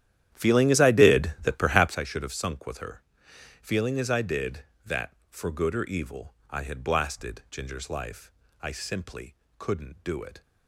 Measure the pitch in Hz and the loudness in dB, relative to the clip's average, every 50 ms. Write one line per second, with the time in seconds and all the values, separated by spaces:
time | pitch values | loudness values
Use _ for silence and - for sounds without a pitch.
0 | _ _ _ _ _ _ _ - - 113 117 123 131 139 139 131 147 131 117 104 | _ _ _ _ _ _ _ 0 2 6 6 6 6 6 6 6 6 6 8 10
1 | 104 - 69 67 76 78 - - - - - - - 78 - 98 87 80 - - | 10 10 10 6 2 -2 -8 -4 -4 -4 -2 0 -2 4 6 6 4 4 0 -8
2 | 73 - - 80 71 67 - - - 90 73 67 - 64 - - - - - - | -8 -6 -6 -8 -8 -6 -8 -6 -6 -6 -8 -8 -12 -14 -12 -12 -12 -14 -14 -18
3 | _ _ _ _ _ - - - - - - _ _ - 113 107 110 123 135 135 | _ _ _ _ _ -20 -20 -20 -20 -20 -20 _ _ -2 -2 0 0 0 -2 -2
4 | 127 123 123 117 113 90 78 69 67 64 65 73 - _ _ _ _ - 78 64 | -2 -2 -2 -2 0 -2 -2 -4 -4 -6 -8 -12 -18 _ _ _ _ -6 -6 -6
5 | 57 - _ _ _ _ - - - 87 78 78 85 80 90 120 - - 95 87 | -6 -8 _ _ _ _ -14 -6 -6 -6 -2 0 -2 -2 0 -4 -6 -4 -4 -6
6 | 73 67 69 65 - - _ _ _ _ 71 71 71 71 76 65 64 76 82 78 | -6 -6 -10 -14 -14 -14 _ _ _ _ -10 -8 -8 -8 -10 -8 -2 0 0 0
7 | 76 71 - - - 60 58 - _ _ - - 67 65 65 65 - - 78 71 | 0 -2 -8 -10 -12 -12 -12 -14 _ _ -14 -12 -10 -10 -10 -12 -10 -8 -8 -8
8 | 62 57 - - - _ _ _ _ _ _ _ - 76 69 - - - - 95 | -8 -10 -14 -16 -20 _ _ _ _ _ _ _ -10 -10 -10 -8 -8 -8 -8 -8
9 | 87 - - 62 62 67 _ _ _ _ _ _ - - 104 80 73 65 69 - | -8 -10 -14 -14 -14 -14 _ _ _ _ _ _ -4 -4 -4 -4 -6 -14 -16 -10
10 | _ 87 82 71 - - - - _ _ _ _ _ | _ -6 -6 -6 -8 -12 -16 -20 _ _ _ _ _